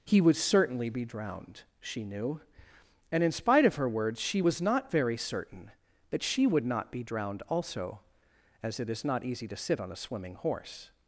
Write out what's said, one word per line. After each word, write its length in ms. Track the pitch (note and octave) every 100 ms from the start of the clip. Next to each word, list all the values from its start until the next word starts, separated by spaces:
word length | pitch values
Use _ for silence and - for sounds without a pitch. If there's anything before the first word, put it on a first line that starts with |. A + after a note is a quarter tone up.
He 180 | - G#3
would 140 | E3+
certainly 540 | D3+ - G3 E3 B2 A#2
be 160 | B2
drowned, 560 | A2+ G#2+ G#2+ - - - - _
she 240 | - B2+
knew, 380 | G#2 G2+ A#2+ D3+ - - - - _ _ _
and 120 | E3
in 80 | E3+
spite 340 | - - C#4
of 100 | G3+
her 140 | - C3
words 300 | A2 A2 A2+
she 220 | - G3
was 220 | E3+ D#3+
not 300 | F3+ B3+ -
very 260 | D#3+ B2 A#2
certain 540 | - G#2 - F#2 F2 - _ _ _
that 120 | -
she 240 | - - C4
would 180 | D#3+
not 260 | A#2+ A#2 -
be 120 | B2
drowned 400 | A#2 A2+ G2+ G2 -
also, 520 | E3+ E3+ - F2+ G#2 _ _ _ _ _ _
as 160 | A2+ G#2+
it 100 | A2+
is 160 | A2+
not 200 | D3 B2
easy 220 | B2+ B2 A2
to 100 | G2+
sit 220 | - C#3+
on 120 | F#2
a 60 | E2+
swimming 380 | - G#2+ F#2
horse. 560 | F2+ E3 A2 - - - _